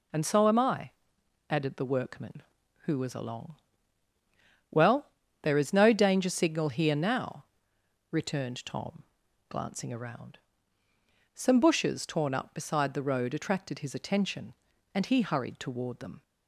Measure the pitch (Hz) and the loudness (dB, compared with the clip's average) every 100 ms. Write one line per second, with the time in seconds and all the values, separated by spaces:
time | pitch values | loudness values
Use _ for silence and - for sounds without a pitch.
0 | _ 156 156 208 214 220 254 175 131 _ | _ -4 2 4 6 4 2 -2 -8 _
1 | _ _ _ _ _ 151 139 - 131 131 | _ _ _ _ _ -2 -2 -4 0 0
2 | 131 - 120 147 _ _ _ _ - 139 | -2 -10 -14 -14 _ _ _ _ -4 -2
3 | 127 120 117 117 - 156 _ _ _ _ | -2 -6 -8 -10 -12 -18 _ _ _ _
4 | _ _ _ _ _ _ _ 156 175 277 | _ _ _ _ _ _ _ 4 6 4
5 | - _ _ _ 156 143 143 196 220 214 | -2 _ _ _ 0 2 2 6 6 8
6 | 202 190 185 - 175 160 151 120 156 147 | 4 4 0 0 0 0 -4 0 0 2
7 | 180 247 - 143 _ _ _ _ _ _ | 0 -2 -6 -12 _ _ _ _ _ _
8 | _ 160 - 147 127 127 - - - - | _ -4 -2 -4 -4 -8 -8 -8 -8 -14
9 | - _ _ _ _ - - - 135 117 | -20 _ _ _ _ -6 -6 -8 -10 -10
10 | 120 113 123 - _ _ _ _ _ _ | -10 -14 -18 -20 _ _ _ _ _ _
11 | _ _ _ - - 254 320 - 151 - | _ _ _ -4 4 6 6 4 -2 -4
12 | - 170 143 131 - - - 156 139 139 | -4 -2 0 -2 -6 -12 -2 0 0 -2
13 | 135 131 123 151 - 185 - 143 139 131 | -2 -2 -2 -4 -2 -4 -4 -10 -8 -10
14 | - 202 190 - 107 - _ _ _ 196 | -2 -2 -2 -6 -12 -18 _ _ _ -4
15 | 185 262 196 147 113 - - 123 123 120 | 0 0 2 -2 -4 -8 -8 -6 -8 -8
16 | - - _ _ | -14 -14 _ _